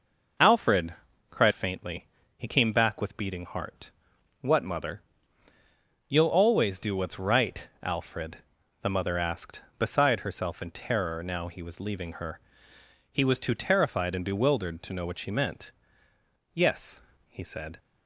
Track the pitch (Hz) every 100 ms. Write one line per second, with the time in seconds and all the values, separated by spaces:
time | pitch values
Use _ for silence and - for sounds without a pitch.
0 | _ _ _ _ 180 233 - 98 82 -
1 | _ _ _ - 110 - 95 92 87 87
2 | _ _ _ _ 117 - 113 107 113 -
3 | 104 - 98 90 87 92 - _ - _
4 | _ _ _ _ 127 151 92 90 78 95
5 | _ _ _ _ _ _ _ _ _ _
6 | _ 143 160 180 214 208 107 92 110 95
7 | 90 - 95 120 104 - - _ - 87
8 | - 87 80 - _ _ _ _ 98 95
9 | 90 87 85 85 - - - _ 110 -
10 | 143 117 101 - 90 - 87 - - 113
11 | 87 82 87 87 85 90 85 82 101 98
12 | 85 80 82 80 _ _ - - - _
13 | _ - 131 127 - 117 - 196 156 -
14 | 90 90 90 101 131 135 90 82 - 92
15 | 87 85 - 110 117 - - _ _ _
16 | _ _ _ _ _ 165 170 - - -
17 | _ _ _ - 90 - 78 - _ _